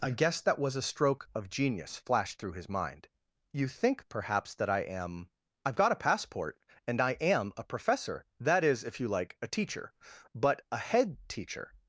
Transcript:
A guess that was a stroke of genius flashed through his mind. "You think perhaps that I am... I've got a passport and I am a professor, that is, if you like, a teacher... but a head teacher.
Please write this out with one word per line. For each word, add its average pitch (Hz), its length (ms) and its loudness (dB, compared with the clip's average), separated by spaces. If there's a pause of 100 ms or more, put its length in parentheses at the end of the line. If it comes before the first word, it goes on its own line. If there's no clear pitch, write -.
A 131 80 -2
guess 156 300 0
that - 160 2
was 135 180 -2
a 135 60 -2
stroke - 540 0
of 104 120 -6
genius 120 500 -2
flashed - 420 0
through 95 140 -6
his 87 140 -10
mind. 87 400 -4 (460)
"You 139 140 0
think 247 420 0
perhaps 104 460 -2
that 104 120 0
I 98 120 2
am... 87 500 -6 (340)
I've 131 120 -2
got 214 160 6
a 202 100 -2
passport 117 580 0 (280)
and 120 120 0
I 127 120 4 (100)
am 151 340 2
a 107 80 -8
professor, 113 640 -2 (140)
that 170 240 2
is, 135 200 4
if 120 160 -8
you 123 80 0
like, 92 360 0
a 117 40 -8
teacher... - 460 -6 (400)
but 139 380 2
a 117 60 -2
head 214 500 2
teacher. - 460 -10 (140)